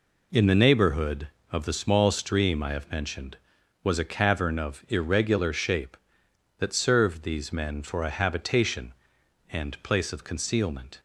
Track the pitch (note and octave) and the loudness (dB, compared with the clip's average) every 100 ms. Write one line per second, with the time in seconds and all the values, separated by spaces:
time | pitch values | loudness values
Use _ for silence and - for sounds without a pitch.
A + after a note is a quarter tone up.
0 | _ _ _ C3+ G2 F#2+ B2+ C3 F#2 C#2+ | _ _ _ 4 6 6 6 6 4 2
1 | D2+ C#2+ D2 _ _ E2+ D2+ - - G#2 | -4 -4 -10 _ _ -6 -4 -4 2 4
2 | G2+ - - G2 G2 D2+ C#2+ C#2+ - D#2 | 4 2 -2 0 2 0 -4 -6 -6 -8
3 | D2 - C2+ - _ _ _ _ G2+ E2 | -8 -10 -14 -18 _ _ _ _ -2 -2
4 | D#2+ - G#2 F#2+ F2 D#2+ D2+ C#2+ _ G2+ | -4 2 2 2 0 -2 -6 -10 _ -4
5 | D#2+ G2 G#2+ G2+ E2+ D2+ - F2 C2+ - | 2 0 2 0 0 -2 -2 -4 -4 -18
6 | _ _ _ _ _ _ - - - B2 | _ _ _ _ _ _ -4 -2 2 4
7 | G#2 D#2+ - D#2 D2 E2 D2+ D2 D2 F2 | 2 0 -6 -6 -4 -6 -4 -6 -6 -4
8 | D#2+ - F#2+ E2+ - B2+ G#2+ - C2 - | -4 -2 -2 -2 0 0 0 -4 -12 -18
9 | _ _ _ _ _ E2 D2 - - G2+ | _ _ _ _ _ -8 -8 -10 -2 -2
10 | E2+ - - E2+ - A#2 G2 C#2 C2 - | -2 -8 -8 -8 -4 -2 -2 -6 -14 -20